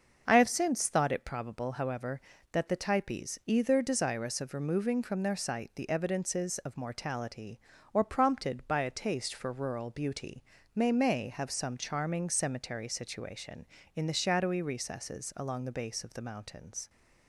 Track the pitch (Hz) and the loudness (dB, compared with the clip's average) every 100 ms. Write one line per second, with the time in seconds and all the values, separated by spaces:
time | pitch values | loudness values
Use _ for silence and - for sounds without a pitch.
0 | _ _ - 233 240 - 349 247 - 165 | _ _ 8 8 8 4 2 2 2 4
1 | 143 - - 123 117 113 123 127 131 123 | 4 2 -2 -6 -6 -4 -4 -2 -2 -2
2 | 123 135 - - _ 175 - 175 - 202 | -4 -6 -10 -20 _ -2 0 -2 2 0
3 | - 110 - - - 226 233 269 254 254 | 0 -6 -6 -8 2 2 6 4 4 2
4 | 143 117 117 - 131 139 147 180 220 240 | 2 0 -2 -4 -4 -4 0 2 2 0
5 | 233 190 196 202 - 117 - - - 165 | 0 0 0 -2 -2 -4 -6 -8 -2 0
6 | 180 185 180 180 180 - 139 135 120 120 | 0 0 0 -2 -2 -4 -6 -6 -6 -6
7 | 156 123 117 - 107 113 - - - 208 | -4 -4 -4 -8 -12 -12 -18 -20 -2 0
8 | 214 - 262 269 - 127 - 151 127 - | 2 4 4 4 -2 -4 0 0 2 -2
9 | 220 143 - - 131 127 135 120 117 127 | -2 -2 -4 -6 -6 -2 -2 -2 -4 -2
10 | 147 - - - _ - _ 208 240 240 | -2 -2 -8 -12 _ -20 _ 2 4 6
11 | 269 135 113 - 139 - 135 123 - 147 | 4 4 -2 -4 -4 -2 -4 -4 -4 -2
12 | 156 170 175 - 147 127 - 117 117 - | 0 0 0 0 0 -2 -4 -6 -4 -6
13 | 123 - - - - - - - - - | -6 -8 -8 -10 -12 -14 -16 -20 -10 -2
14 | 156 156 196 180 185 180 156 123 - - | 0 2 4 4 4 0 0 -4 -6 -8
15 | - - - - 135 127 127 123 117 - | -8 -8 -8 -6 -4 -2 -4 -4 -6 -6
16 | 120 - 120 107 107 - 92 - - _ | -8 -8 -8 -8 -12 -14 -12 -10 -12 _
17 | _ _ | _ _